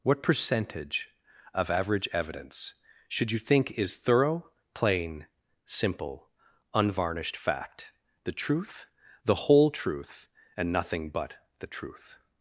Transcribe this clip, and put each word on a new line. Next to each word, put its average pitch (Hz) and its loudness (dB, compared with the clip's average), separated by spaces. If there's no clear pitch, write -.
What 139 2
percentage 107 -2
of 92 0
average 98 0
evidence 78 -4
should 113 -2
you 113 0
think 135 2
is 101 -2
thorough, 143 2
plain, 85 0
simple, - -2
unvarnished 92 0
fact, - -4
'the 92 -4
truth, - -4
the - 2
whole 147 10
truth, - -8
and 85 -2
nothing 85 -2
but 73 -6
the 78 -12
truth'?" - -14